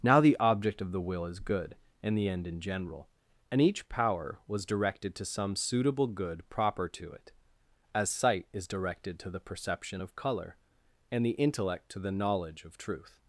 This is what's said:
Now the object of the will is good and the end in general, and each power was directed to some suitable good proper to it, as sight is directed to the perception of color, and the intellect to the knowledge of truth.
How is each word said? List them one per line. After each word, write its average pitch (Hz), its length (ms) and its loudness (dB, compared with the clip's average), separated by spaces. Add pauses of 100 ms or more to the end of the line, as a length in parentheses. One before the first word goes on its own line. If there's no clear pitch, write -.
Now 131 160 8
the 151 200 8
object 107 420 4
of 92 100 -4
the 92 100 -2
will 87 240 -2
is 87 140 -8
good 92 360 -2 (260)
and 107 160 0
the 104 100 2
end 90 200 -2
in 85 120 -6
general, 90 480 -6 (440)
and 131 100 4
each 190 280 4
power 101 580 0
was 101 180 -2
directed 101 500 0
to 101 100 -8
some 101 300 -4
suitable 135 520 0
good 90 420 -6
proper 104 400 0
to - 220 -12
it, - 200 -18 (640)
as 104 160 2
sight 107 440 2
is 95 140 -6
directed 92 520 -4
to - 100 -10
the 90 100 -8
perception - 600 -6
of 92 160 -10
color, 101 400 -4 (560)
and 120 140 2
the 117 60 2
intellect 113 580 0
to 98 100 -10
the 95 120 -2
knowledge 98 520 -2
of 82 140 -20
truth. - 400 -8 (120)